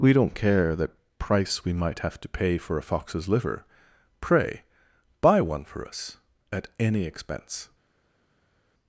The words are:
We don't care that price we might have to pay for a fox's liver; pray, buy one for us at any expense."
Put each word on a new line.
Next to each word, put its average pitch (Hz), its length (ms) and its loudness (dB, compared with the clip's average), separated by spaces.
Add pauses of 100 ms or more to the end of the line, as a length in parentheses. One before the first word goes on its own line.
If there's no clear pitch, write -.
We 135 120 6
don't 127 200 4
care 95 440 2
that - 120 -2 (300)
price - 440 0
we 90 100 0
might 87 260 -2
have - 220 -6
to - 80 -14
pay 90 280 0
for 80 220 -4
a 73 40 -8
fox's 87 460 -4
liver; 95 380 -2 (520)
pray, - 440 0 (580)
buy 190 200 6
one 76 220 -2
for - 240 -12
us - 300 -12 (340)
at 98 180 -6 (100)
any 110 240 2
expense." - 680 -10 (1200)